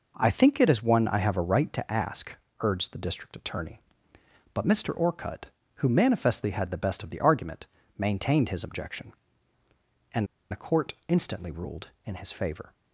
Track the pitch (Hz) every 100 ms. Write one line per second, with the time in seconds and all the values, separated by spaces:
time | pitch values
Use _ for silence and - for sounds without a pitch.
0 | _ - 113 - 269 277 233 113 113 113
1 | 107 101 101 92 87 104 151 - - 110
2 | - - - - _ _ 110 92 - 90
3 | 90 - - - - 95 80 - _ _
4 | _ - _ _ _ 104 104 214 - -
5 | 170 - - 80 - _ _ - 131 123
6 | 254 247 123 - 107 90 90 87 98 -
7 | 80 - 143 156 85 - - _ _ -
8 | 104 98 - 151 117 87 - - 73 -
9 | - _ _ _ _ _ _ _ _ _
10 | _ 117 101 _ _ - - 160 - -
11 | - 175 - - 87 80 82 78 - _
12 | - 92 - - 92 78 - _ _